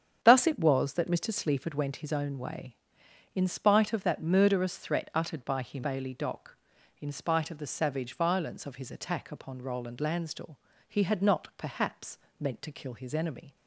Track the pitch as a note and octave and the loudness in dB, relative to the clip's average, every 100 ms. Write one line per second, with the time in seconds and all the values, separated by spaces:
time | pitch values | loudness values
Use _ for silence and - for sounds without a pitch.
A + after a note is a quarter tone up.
0 | _ _ - B3+ D#4+ - D#3+ C3 C#3 - | _ _ 8 8 6 2 4 4 2 -2
1 | - E3+ - - D#3+ C#3 E3 C#3+ C#3 - | 0 0 0 -4 -2 -2 -2 -4 -4 -6
2 | C#3+ D3 C#3+ C#3 B2+ - B2 _ _ _ | -4 -2 -2 -4 -6 -8 -12 _ _ _
3 | - - _ F#3 F#3 - G#3 G#3 G#3 G#3+ | -20 -20 _ 0 0 4 6 6 4 0
4 | F#3 - D#3 F#3+ G3+ F#3+ F#3 - - D3+ | 0 0 2 6 6 4 0 -4 -2 -2
5 | - D#3+ E3 D3 - C3+ B2+ C3+ C3+ C3+ | 0 -2 -2 -6 -4 -4 -4 -4 -4 -4
6 | C3 B2+ C#3+ B2 - - _ _ _ _ | -6 -4 -6 -6 -14 -20 _ _ _ _
7 | D3 C#3 - E3 D3+ D3 D3 - D3+ C3+ | -8 -6 0 0 0 -8 -10 -2 0 0
8 | B2 - E3+ F#3 C#3 C3+ C#3+ B2 B2+ C3+ | -6 -2 0 2 -2 -6 -10 -8 -10 -10
9 | - E3 - C#3 - C3 C3 B2 A#2+ B2 | -4 -4 -4 -12 -10 -8 -6 -6 -6 -4
10 | D3+ F3 E3 - - C#3+ _ _ _ G#3 | -2 -2 -4 -8 -12 -16 _ _ _ 0
11 | F3+ G3+ G3+ F3+ - - C#3 - G#3+ - | 2 2 4 2 -2 -8 -8 -2 -4 -4
12 | - - _ _ C#3+ A#2+ - - C3 A2+ | -18 -18 _ _ -4 -4 -10 -8 -10 -8
13 | B2+ D3+ E3 A#2+ C3+ _ | -4 -2 -2 -6 -16 _